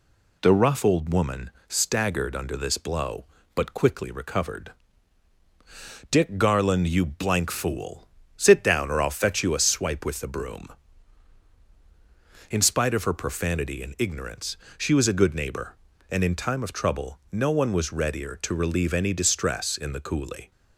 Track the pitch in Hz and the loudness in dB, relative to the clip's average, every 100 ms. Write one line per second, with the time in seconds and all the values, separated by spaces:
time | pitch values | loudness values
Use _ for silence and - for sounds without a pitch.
0 | _ _ _ _ 90 98 127 139 110 90 | _ _ _ _ 2 4 4 2 2 2
1 | 80 90 71 65 62 _ _ - - 113 | 0 0 0 -6 -12 _ _ -4 -2 0
2 | 107 82 67 65 67 65 69 - 76 80 | -2 -2 -4 -4 -6 -6 -4 -4 -2 -4
3 | 67 50 - _ _ - 87 - 123 - | -4 -6 -14 _ _ -4 -4 2 2 2
4 | 62 62 67 98 - 50 - - _ _ | -10 -10 -4 -4 -4 -8 -14 -20 _ _
5 | _ _ _ _ _ _ - - - - | _ _ _ _ _ _ -20 -20 -18 -20
6 | - 151 165 98 107 104 98 92 87 87 | 2 2 2 2 4 4 4 4 2 2
7 | 82 71 98 90 80 - 82 62 50 - | 0 -2 0 0 0 -4 -4 -4 -8 -12
8 | - - - - - 196 - 80 71 76 | -20 -20 -20 2 6 8 6 2 2 0
9 | 73 - 104 - 95 73 - - 87 71 | 0 2 0 0 -2 2 0 0 -2 -2
10 | 76 - 67 69 62 50 50 - _ - | -4 -6 -8 -6 -8 -10 -16 -20 _ -20
11 | - - - - _ _ - - - _ | -20 -20 -20 -20 _ _ -20 -20 -20 _
12 | - - _ - - 110 - - 123 113 | -20 -20 _ -20 -4 2 2 2 0 0
13 | 101 82 - - 85 82 69 67 65 - | 0 -2 -4 -2 -2 0 -2 -6 -10 -4
14 | 113 73 62 53 - - - - - 147 | -4 -4 -10 -8 -10 -10 -16 -8 2 4
15 | 113 92 95 78 67 - - - _ _ | 4 4 4 4 -4 -6 -10 -14 _ _
16 | _ 95 90 87 - 131 107 - 92 69 | _ 0 2 0 -2 -4 -4 0 0 0
17 | 67 - _ 104 139 156 131 92 78 80 | -6 -12 _ -2 0 2 2 2 0 -2
18 | 78 71 69 69 - 82 85 90 85 87 | -2 -2 -10 -10 -4 0 0 2 2 2
19 | 98 90 87 - 82 65 - - 73 69 | 0 2 0 2 0 -2 -6 -6 -6 -8
20 | - 76 62 - - _ _ | -4 -4 -4 -12 -16 _ _